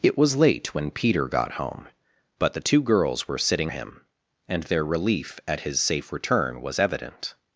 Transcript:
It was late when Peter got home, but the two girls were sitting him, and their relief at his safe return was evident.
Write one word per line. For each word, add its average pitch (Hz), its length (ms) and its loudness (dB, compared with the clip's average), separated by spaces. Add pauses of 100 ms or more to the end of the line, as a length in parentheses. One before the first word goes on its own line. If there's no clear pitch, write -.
It - 140 4
was 139 180 4
late 139 380 4
when 76 180 -2
Peter 85 360 2
got 60 260 0
home, - 340 -8 (520)
but - 140 2
the 80 60 -6
two 147 220 4
girls 92 460 2
were 67 100 -4
sitting 78 340 0
him, 65 340 -10 (460)
and 87 160 -2
their 80 220 0
relief 82 640 -2
at 76 140 -4
his 71 200 -4
safe - 320 -2
return 69 480 -2
was 67 180 -4
evident. 85 560 -4 (200)